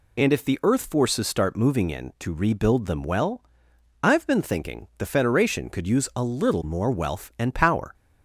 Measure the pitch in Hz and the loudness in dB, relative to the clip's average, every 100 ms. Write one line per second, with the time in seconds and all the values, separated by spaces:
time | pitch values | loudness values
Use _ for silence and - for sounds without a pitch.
0 | _ - 139 143 - 131 190 254 - 151 | _ 0 2 2 2 0 2 0 0 2
1 | 123 - 110 - 98 - 123 131 87 65 | 2 2 -2 0 -2 2 2 2 -2 -4
2 | 64 _ - 80 104 104 107 127 95 76 | -10 _ -8 -2 0 2 2 2 0 -4
3 | 71 95 165 247 _ _ _ _ _ _ | -2 0 0 -4 _ _ _ _ _ _
4 | - 294 - 254 - 87 67 57 - - | 2 2 2 0 0 -4 -4 -12 -16 -8
5 | 95 143 120 135 226 - 62 - 87 127 | -2 0 2 2 2 -2 -6 -6 0 0
6 | 131 - 120 120 240 101 78 85 110 101 | 0 -4 -4 0 0 0 -2 -2 -2 -2
7 | 73 78 - - 120 - 165 139 - - | -4 -6 -10 -4 -4 2 2 2 -6 -18
8 | _ _ | _ _